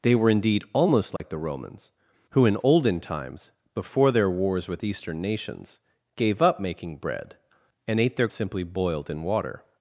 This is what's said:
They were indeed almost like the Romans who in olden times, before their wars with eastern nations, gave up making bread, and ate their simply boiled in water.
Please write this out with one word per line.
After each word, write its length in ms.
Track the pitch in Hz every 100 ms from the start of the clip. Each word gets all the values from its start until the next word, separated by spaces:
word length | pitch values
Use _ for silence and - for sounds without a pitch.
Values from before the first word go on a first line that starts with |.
They 140 | 120
were 140 | 120 113
indeed 340 | 107 107 104 -
almost 400 | 131 175 127 -
like 160 | - -
the 80 | 78
Romans 540 | 80 69 60 - - _ _ _ _
who 140 | 135
in 120 | 117 101
olden 380 | 131 165 127 85
times, 500 | - 78 65 - - _ _
before 360 | - - 135 135
their 200 | 117 98
wars 400 | 90 95 92 90
with 160 | 85
eastern 340 | 104 95 - 80
nations, 600 | 95 107 - 50 - - _ _ _
gave 260 | - 110 104
up 200 | 170 -
making 360 | 95 82 87 76
bread, 400 | 73 50 50 - _ _ _ _ -
and 120 | 110
ate 180 | 120 127
their 100 | 117
simply 340 | - 98 98
boiled 460 | 87 95 90 78 73
in 120 | 78
water. 400 | 85 107 69 - _ _